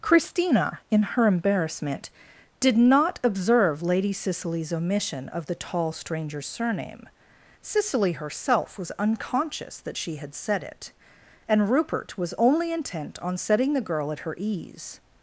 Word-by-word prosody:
Christina, 335 Hz, -, +3 dB
in 210 Hz, -2 st, +5 dB
her 230 Hz, +2 st, +3 dB
embarrassment, 170 Hz, -7 st, 0 dB, 0.5 s
did 260 Hz, -3 st, +5 dB
not 275 Hz, +8 st, +6 dB
observe 195 Hz, -7 st, +3 dB
Lady 185 Hz, +3 st, +1 dB
Cicely's 170 Hz, -4 st, -2 dB
omission 170 Hz, -6 st, -2 dB
of 170 Hz, +2 st, -7 dB
the 175 Hz, -, -3 dB
tall 170 Hz, -2 st, -3 dB
stranger's 155 Hz, -3 st, -6 dB
surname; 230 Hz, -3 st, -4 dB, 0.5 s
Cicely 265 Hz, -, +1 dB
herself 170 Hz, -, -1 dB
was 180 Hz, -, -6 dB
unconscious 250 Hz, +8 st, -2 dB
that -, -, -9 dB
she 165 Hz, -, -4 dB
had 145 Hz, -1 st, -11 dB
said 205 Hz, +5 st, -1 dB
it, -, -, -12 dB, 0.6 s
and 215 Hz, -2 st, +3 dB
Rupert 310 Hz, -2 st, 0 dB
was 175 Hz, -2 st, -3 dB
only 310 Hz, +9 st, +4 dB
intent 225 Hz, -, -5 dB
on 180 Hz, +1 st, -4 dB
setting 240 Hz, +9 st, +2 dB
the 275 Hz, -, +1 dB
girl 155 Hz, -8 st, -3 dB
at 150 Hz, -, -6 dB
her 160 Hz, -, -6 dB
ease. 200 Hz, -2 st, -6 dB
200 Hz, 140 wpm, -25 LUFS, 165-245 Hz, 0.6 s, not